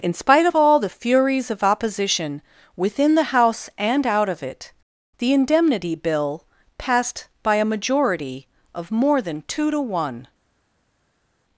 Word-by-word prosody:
In 175 -1 -3
spite 280 - +5
of 350 -2 +2
all 300 -1 +6
the 195 - -5
furies 260 0 +1
of 215 - -6
opposition 195 -7 -1 0.4
within 275 - +1
the 300 -5 +1
House 230 -2 +2
and 245 +6 0
out 210 -2 +1
of 180 - -6
it, - - -11 0.5
the 250 +2 0
Indemnity 270 - +2
Bill 155 -1 -3 0.3
passed 245 -1 -2 0.2
by 215 -1 +2
a 215 +1 0
majority 185 - -2 0.3
of 170 +4 -10
more 275 +4 +2
than 155 -7 -8
two 305 0 -2
to 300 -1 -2
one. 155 - -5
225 Hz, 145 wpm, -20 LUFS, 175-270 Hz, 0.5 s, all